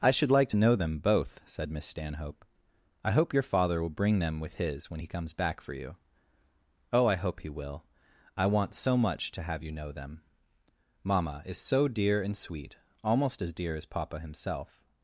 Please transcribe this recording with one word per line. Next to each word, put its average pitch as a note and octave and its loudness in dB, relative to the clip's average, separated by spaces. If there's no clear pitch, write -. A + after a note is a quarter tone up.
"I B2+ 8
should C3+ 2
like C#3 6
to G#2+ 0
know A2 6
them D#2+ 0
both," F#2+ 2
said D2+ -8
Miss D#2 -4
Stanhope. D2+ -6
"I G#2+ 0
hope D#3 2
your C3+ 2
father F2+ 2
will E2 0
bring G2+ 2
them D#2+ 0
with D#2 -8
his D2 -4
when D#2+ -8
he D#2+ -8
comes E2 -8
back E2+ -4
for D2+ -12
you." C2+ -10
"Oh, B2 4
I G2+ 4
hope F2 -2
he D#2 -8
will! D2 -8
I F#2+ 2
want G2+ 2
so B2+ 0
much G#2 0
to - -8
have D#2+ -4
you D#2 -8
know D2+ -8
them. C#2+ -10
Mamma E2 0
is F2+ -6
so C#3 2
dear G#2 2
and G2+ -2
sweet, - -8
almost B2+ 2
as E2+ -2
dear E2 -4
as D2+ -6
papa D#2 -6
himself. D#2 -8